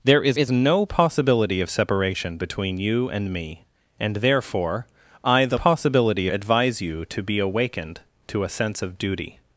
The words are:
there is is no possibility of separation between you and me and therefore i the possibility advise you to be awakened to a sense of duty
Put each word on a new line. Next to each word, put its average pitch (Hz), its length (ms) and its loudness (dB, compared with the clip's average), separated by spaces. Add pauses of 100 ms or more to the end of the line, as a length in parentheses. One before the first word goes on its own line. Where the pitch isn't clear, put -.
there 135 200 6
is 135 160 2
is 131 140 0
no 143 340 4
possibility 123 760 2
of 87 100 -2
separation 95 680 -2
between 92 420 -4
you 113 300 -2
and 101 240 -4
me 80 320 -8 (340)
and 107 180 -4
therefore 110 720 0 (380)
i 127 220 4
the 123 120 0
possibility 123 760 2
advise 113 540 0
you 80 240 -6
to - 180 -8
be 104 160 -2
awakened 98 640 -4 (260)
to 104 160 -2
a 90 60 -4
sense 107 340 -4
of 90 160 -8
duty 95 400 -4 (180)